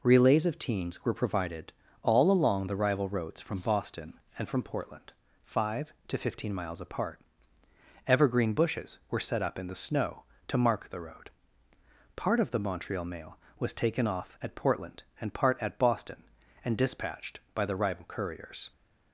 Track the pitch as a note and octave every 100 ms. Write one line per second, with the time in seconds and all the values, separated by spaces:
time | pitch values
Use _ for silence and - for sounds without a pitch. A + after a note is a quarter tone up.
0 | B2 B2+ B2+ D3+ E3 D3+ - G#2 F2 -
1 | B2 G#2+ A2 G2+ F2+ E2 - _ _ _
2 | - A2+ E3 G3 C3+ G2 F#2+ G2 G#2 G2
3 | G2 G2 E2 - - G2 A2+ G#2 - -
4 | D#2+ - _ - A2 B2+ - G2+ - D2
5 | - _ _ _ - A#2+ G#2+ A2+ D3+ _
6 | - A#2+ B2 - G#2 F#2+ E2+ E2 F2+ -
7 | F2+ D#2+ _ _ _ _ _ _ _ -
8 | - B2+ C#3+ A#2+ A2+ G#2+ E3 - - -
9 | _ A2+ - A2+ F#2 - F#2 F#2 - D3
10 | F#2+ - _ _ - B2+ B2 G#2+ - F#2
11 | D#2+ - - _ _ _ _ _ _ _
12 | _ - F3+ A#3 D#3+ A2 G2+ F2+ - F#2+
13 | F2 F2 D#2+ - - _ B2 - A#2 G#2+
14 | A2+ F#2 - - A#2+ - C#3 A2 F2 -
15 | - _ G#2+ - C3 B2 G#2+ - B2 A2
16 | - E2+ - _ _ _ B2 A2 B2+ -
17 | E2 - - - _ - G2 F#2+ G2+ F#2
18 | F2 - F#2+ D#2+ - - - _ _ _
19 | _